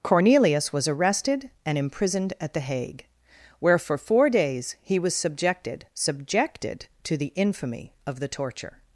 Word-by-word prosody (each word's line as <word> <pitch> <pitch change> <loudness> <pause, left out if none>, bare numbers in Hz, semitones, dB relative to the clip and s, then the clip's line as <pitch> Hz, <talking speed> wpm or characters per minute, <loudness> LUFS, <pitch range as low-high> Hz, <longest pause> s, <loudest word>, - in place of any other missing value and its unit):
Cornelius 180 - +5
was 145 -1 +1
arrested 200 - +1
and 155 -1 -1
imprisoned 190 +7 -1
at 155 - -7
the 165 - -2
Hague, 130 - -7 0.5
where 175 +3 +6
for 150 -3 -3
four 255 +7 +4
days 130 - 0
he 195 - 0
was 180 -1 0
subjected 180 +2 -2
subjected 160 - -2 0.2
to 160 - -2
the 145 -2 -5
infamy 185 -11 -3
of 140 -2 -6
the 140 - -4
torture. 135 -5 -8
165 Hz, 145 wpm, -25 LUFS, 140-195 Hz, 0.5 s, where